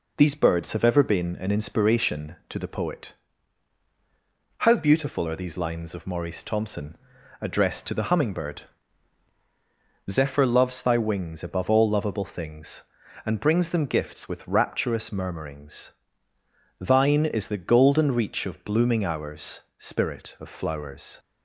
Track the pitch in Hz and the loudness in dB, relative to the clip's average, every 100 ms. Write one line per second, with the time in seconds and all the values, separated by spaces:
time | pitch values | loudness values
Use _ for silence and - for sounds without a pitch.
0 | _ - 147 - 110 87 - 107 117 139 | _ 2 2 6 4 4 0 2 4 4
1 | 131 98 87 - 95 104 - - 104 117 | 4 2 0 -2 -2 0 0 2 4 4
2 | - 76 78 82 _ 101 87 - 82 - | 0 -4 -8 -14 _ -8 -6 -4 -6 -6
3 | - _ _ _ _ _ _ _ _ _ | -12 _ _ _ _ _ _ _ _ _
4 | _ _ _ _ _ _ - 226 147 147 | _ _ _ _ _ _ 2 4 4 4
5 | 135 - 82 80 90 90 82 85 82 85 | 2 -4 -4 -4 -6 -4 -4 -4 -6 -6
6 | - 87 85 - - 107 110 - 73 - | -4 -4 -4 -8 -4 -4 -4 -6 -10 -14
7 | _ - - - 104 104 92 - - 101 | _ -20 -20 -10 -4 2 2 0 -2 -4
8 | 104 180 117 85 76 - - _ _ _ | 0 0 0 -4 -6 -10 -18 _ _ _
9 | _ _ _ _ _ _ _ _ _ _ | _ _ _ _ _ _ _ _ _ _
10 | - 117 139 - 131 123 127 - 131 120 | -2 2 2 4 4 4 4 2 2 2
11 | 110 101 85 80 85 92 92 110 110 104 | 2 -2 -4 -6 -4 -4 2 4 4 2
12 | 101 98 98 - 78 78 71 - _ _ | 0 -4 -6 -6 -8 -6 -6 -6 _ _
13 | - - - 110 151 170 170 170 143 110 | -20 -10 -4 0 2 2 2 0 0 0
14 | - - - 87 - 101 120 - 123 113 | -2 -8 -6 -6 0 0 0 -2 -2 -2
15 | - 98 92 82 76 71 73 - - _ | -2 -4 -4 -6 -10 -12 -8 -6 -6 _
16 | _ _ _ _ _ _ _ _ 95 131 | _ _ _ _ _ _ _ _ 2 4
17 | 139 147 156 107 - 104 87 120 135 143 | 4 2 0 0 -2 -4 2 6 6 4
18 | 151 120 107 - 95 85 - 107 120 113 | 2 0 -2 -4 -6 -8 -2 0 2 0
19 | 95 78 76 76 - - _ _ - - | -2 -4 -6 -6 -6 -6 _ _ -4 -2
20 | 90 71 - - 78 - 90 78 71 73 | -2 -4 -12 -14 -16 -8 -6 -6 -8 -6
21 | - - _ _ | -6 -6 _ _